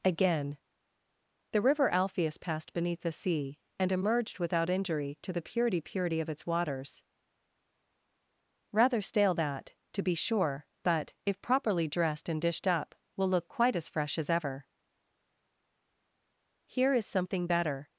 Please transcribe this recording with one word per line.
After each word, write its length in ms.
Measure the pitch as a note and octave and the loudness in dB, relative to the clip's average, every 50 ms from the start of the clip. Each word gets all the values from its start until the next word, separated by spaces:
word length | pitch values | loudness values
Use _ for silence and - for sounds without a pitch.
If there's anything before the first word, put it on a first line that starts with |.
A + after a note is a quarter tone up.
| - | 2
"Again. 540 | F#3+ E3+ - F#3+ F3+ E3+ D3+ C#3+ C#3+ D3 _ _ _ _ _ _ _ _ _ _ _ _ _ _ _ _ _ _ _ | 0 2 4 2 2 4 2 0 -4 -6 _ _ _ _ _ _ _ _ _ _ _ _ _ _ _ _ _ _ _
'The 100 | - G#3+ | -2 2
river 280 | G3+ B3+ D4 D4 C#4 - | 4 4 4 4 2 4
Alpheus 480 | - F#3 F#3 F#3+ - - E3 D#3 D3+ | 4 2 0 0 0 0 0 0 -2
passed 360 | - - F#3 D#3+ D#3 - - _ | -4 -4 -4 -4 -4 -6 -6 _
beneath 280 | - E3+ F3 E3+ - | -2 -2 -2 -2 -2
the 100 | - E3+ | -4 -6
sea, 500 | D#3+ - - F#3 E3+ D3+ C#3 C#3 C#3+ _ _ _ _ | -6 -2 -2 -2 0 0 -2 -4 -8 _ _ _ _
and 140 | - F#3+ F3+ | -4 -2 0
emerged 480 | F#3 F#3 F#3 G#3 A#3 A#3+ A3+ - - - | 0 0 0 0 0 0 -2 -4 -4 -4
without 300 | F3 E3+ F#3 E3 E3 E3 | -2 0 0 0 0 0
injury 480 | F3+ F#3+ F#3+ - D#3+ D3+ C#3+ C#3 D3 _ | 0 -2 0 -2 -2 -2 -2 -4 -8 _
to 100 | - - | -8 -4
the 100 | E3+ E3+ | -4 -6
purity 400 | - - - A3+ A#3+ A#3+ F#3+ E3+ | -6 -4 -2 0 0 2 0 -2
purity 380 | - - - F#3+ F3+ E3+ D#3+ D#3+ | -4 -4 -4 -2 0 0 0 -2
of 100 | D#3 D#3 | -2 -2
its 160 | D3+ - - | -6 -6 -4
waters.' 580 | E3+ E3 E3+ F3 D#3+ C#3 C3 C#3 - - - _ _ _ _ _ _ _ _ _ _ _ _ _ _ _ _ _ _ _ _ _ _ _ _ _ _ _ _ _ _ _ _ _ _ | -2 0 0 0 -2 -4 -6 -6 -10 -12 -14 _ _ _ _ _ _ _ _ _ _ _ _ _ _ _ _ _ _ _ _ _ _ _ _ _ _ _ _ _ _ _ _ _ _
Rather 300 | - G#3 A#3 C4 B3+ G#3+ | 2 4 4 4 4 0
stale 320 | F#3+ - - G#3+ G3+ G3 E3+ | -2 0 2 4 4 4 4
that, 420 | E3+ D#3 D3 C#3 C3+ - - _ _ _ _ | 2 0 -2 -2 -6 -8 -14 _ _ _ _
to 100 | - - | -6 -2
be 140 | F3 F#3 F3 | 0 0 0
sure, 520 | - - - A3+ G#3+ F3 D3 C#3 C#3+ - _ _ _ | 0 0 0 2 2 2 0 0 -4 -8 _ _ _
but, 320 | _ F3+ E3+ D#3 - - _ _ _ | _ 0 0 0 0 -4 _ _ _
if 160 | G3+ F#3+ _ | -4 -4 _
properly 460 | - - B3 C#4 - A#3+ F#3+ E3+ E3 | 0 0 0 2 2 0 0 2 0
dressed 420 | D3+ - F3 E3+ D#3+ D3+ D3+ - - | 0 0 0 0 0 0 -4 -4 -2
and 120 | D#3+ D#3 | -2 0
dished 260 | D#3+ E3+ E3 - - | 0 0 0 0 0
up, 280 | F#3+ F3+ D#3 - _ - _ _ _ _ | 0 0 0 -2 _ -14 _ _ _ _
will 100 | - F#3+ | -2 0
look 200 | F#3 F3+ F3 - _ | 2 2 0 0 _
quite 260 | - - A#3 B3+ A3+ | 0 2 2 2 2
as 140 | E3+ D#3 - | 0 -4 -2
fresh 280 | - D#3+ D3 D#3 - | -2 -2 -2 0 -2
as 120 | E3 D3+ - | -2 0 0
ever. 380 | E3 E3+ - C#3+ C3 C#3 - _ _ _ _ _ _ _ _ _ _ _ _ _ _ _ _ _ _ _ _ _ _ _ _ _ _ _ _ _ _ _ _ _ _ _ _ _ _ _ _ | 0 0 0 -4 -6 -6 -12 _ _ _ _ _ _ _ _ _ _ _ _ _ _ _ _ _ _ _ _ _ _ _ _ _ _ _ _ _ _ _ _ _ _ _ _ _ _ _ _
"Here 280 | _ - B3 B3+ C4+ C#4 | _ 0 0 2 4 2
is 120 | A#3+ G#3+ | 2 0
something 420 | - - F#3+ F3+ - - F3+ F3+ | 0 -2 -2 -2 0 -2 -2 0
better. 420 | E3 F3 E3+ E3+ D#3+ C#3+ C3+ D3 _ _ | 0 0 0 0 0 -4 -4 -8 _ _